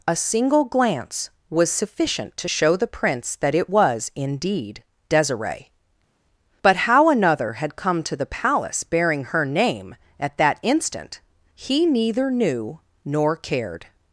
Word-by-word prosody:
A 165 - +2
single 265 - +2
glance 250 -4 -1 0.2
was 170 0 +2
sufficient 215 - -2
to 175 - -5
show 160 0 +3
the 235 - -1
prince 145 - -2
that 145 -1 -1
it 175 +3 0
was 155 - +2
indeed 140 - -5 0.2
Desiree; 155 -3 -1 0.9
but 195 -1 +7
how 265 - +6
another 165 - +2
had 150 +6 -6
come 180 -4 -2
to - - -5
the - - -3
palace - - -1
bearing 165 -5 0
her 160 +5 0
name, 145 - -1 0.2
at 145 0 -6
that 150 -2 +3
instant 280 - -2 0.3
he 285 +6 0
neither 255 -2 +1
knew 160 - -2 0.3
nor 150 +2 0
cared. 160 - -6
170 Hz, 140 wpm, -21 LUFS, 145-230 Hz, 0.9 s, but